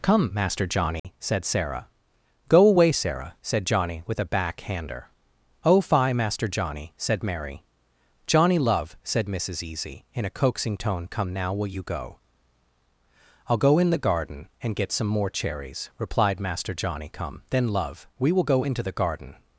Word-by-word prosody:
"Come, 195 - +4
Master 100 -1 0
Johnny," 85 -3 -2
said - - -2
Sarah. - - -2 0.6
"Go 180 +5 +10
away, 175 -5 +8
Sarah," - - -2
said 100 -4 -1
Johnny, 85 -3 0
with 115 - -4
a 105 - 0
back 90 -1 -2
hander. 80 -11 -8 0.5
"Oh, 180 +4 +8
fie, 140 -8 +3
Master 115 -2 0
Johnny!" 80 -5 -5
said - - -1
Mary. 75 -6 -6 0.6
"Johnny, 170 +3 +5
love," 110 - 0
said 110 -4 -1
Missus 90 -3 -3
Easy, 80 -2 -8
in 120 - -3
a 100 - -4
coaxing 120 -5 0
tone, 90 -3 -3
"come 95 -2 -4
now 95 0 -2
will 105 +1 -2
you 95 -1 -8
go?" - - -7 1.3
"I'll 120 - +2
go 140 +6 +6
in 175 0 +4
the 170 - +2
garden 80 - -2
and 115 -3 -4
get 100 - -2
some 110 - 0
more 105 -2 0
cherries," 70 -7 -5
replied 100 -2 +1
Master 95 -4 -4
Johnny. 75 0 -5
"Come, - - -9
then, 130 -2 +2
love, 95 -8 -4
we 135 +4 +3
will 185 0 +3
go 130 -4 +3
into 130 -4 -2
the 95 -5 -4
garden." - - -3
100 Hz, 170 wpm, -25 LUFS, 85-130 Hz, 1.3 s, Go